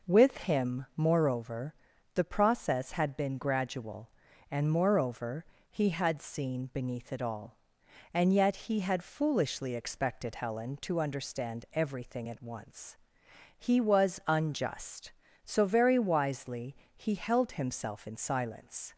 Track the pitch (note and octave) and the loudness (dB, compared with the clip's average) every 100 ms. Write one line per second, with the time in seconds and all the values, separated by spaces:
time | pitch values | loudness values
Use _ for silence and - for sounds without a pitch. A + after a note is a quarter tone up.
0 | - G3 C4+ - - D3 B2 B2 C3+ - | 4 6 6 4 0 0 0 -4 -6 0
1 | D#3+ E3 D3+ A#2+ A#2 A#2 C#3+ - _ _ | 4 4 4 0 -4 -8 -8 -12 _ _
2 | _ - E3+ - G#3 A#3+ - C3 - - | _ -2 -2 2 4 4 0 -2 -2 -2
3 | D3+ C3+ C#3 C3+ C#3+ C3 C3 C3 A2 G#2 | -2 -2 -4 -2 0 0 -2 -6 -8 -12
4 | A2+ _ _ - _ C#3+ D3 D#3+ F#3+ G3+ | -14 _ _ -20 _ -2 2 2 4 4
5 | B2+ A#2 A#2 C#3+ - _ _ - G#3 E3 | 2 -2 -6 -6 -10 _ _ 0 0 2
6 | F3 D#3 - - C3 B2+ B2+ C#3 B2+ B2 | 0 -2 -6 -6 -4 -4 -4 -4 -4 -6
7 | - B2+ B2 G#2+ A2 _ _ _ _ - | -6 -4 -4 -4 -10 _ _ _ _ -20
8 | - F3 F3+ G3 G3 - - A3 F#3 F#3 | -6 2 4 6 4 0 -4 -2 0 -2
9 | - - D4 B3+ C#3+ - C3 A#2+ - - | -4 -2 0 2 0 -2 -6 -6 -8 -4
10 | C3 - A#2 - A#2+ A2 A#2+ C#3 - E3+ | -4 -2 -8 -6 -6 -6 -6 -8 -4 -2
11 | D3+ C#3 - - A#2+ A2+ - D#3+ D3+ C3 | -2 -4 -6 -6 -6 -6 -6 -2 -2 -4
12 | A#2+ B2 A#2 A2+ A#2 A2+ - - - - | -8 -8 -8 -10 -10 -12 -12 -18 -20 -20
13 | _ _ _ - - _ - B3 G#3+ G3 | _ _ _ -20 -20 _ 2 2 6 6
14 | G3 - - D#3 D#3+ C#3 B2 - - - | 4 0 0 2 0 -2 -6 -6 -14 -14
15 | - - _ _ - - G3 A3+ B3 B3+ | -18 -20 _ _ -4 2 4 6 6 4
16 | G3+ D#3 C#3 C3 - A#2+ B2 - _ _ | 4 2 2 -2 -6 -8 -8 -12 _ _
17 | - G3+ - A#3+ B3 - B2+ - A2+ G#2 | -4 -2 2 2 2 -2 -4 -2 -6 -6
18 | - A2 - C3 A#2+ G#2 - - - | -10 -10 -2 -2 -2 -6 -14 -14 -14